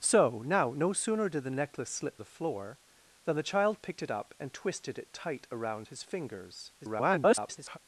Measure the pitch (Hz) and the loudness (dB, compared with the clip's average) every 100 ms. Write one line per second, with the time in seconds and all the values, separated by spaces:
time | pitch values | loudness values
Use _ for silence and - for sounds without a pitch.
0 | - 220 139 110 127 196 131 143 170 196 | 6 8 6 4 2 2 4 2 2 2
1 | - 220 208 151 131 131 143 - 120 - | 0 0 0 -2 -2 -2 -2 -4 -6 -4
2 | 147 - 104 - 165 104 98 135 _ _ | -6 -8 -16 -6 -4 -4 -8 -14 _ _
3 | _ _ - 151 151 202 208 214 - - | _ _ -2 -2 2 4 4 2 -8 -8
4 | 156 107 - - 139 - 202 - - 123 | -4 -4 -6 -10 -10 -4 -4 -4 -8 -8
5 | - - 170 135 - 120 113 107 107 107 | -10 -10 -8 -8 -8 -6 -4 -4 -8 -14
6 | - 190 135 104 92 - - _ 120 107 | -8 -6 -6 -8 -12 -16 -18 _ -6 0
7 | 139 190 165 233 104 - - - | 2 6 6 4 0 -10 -14 -14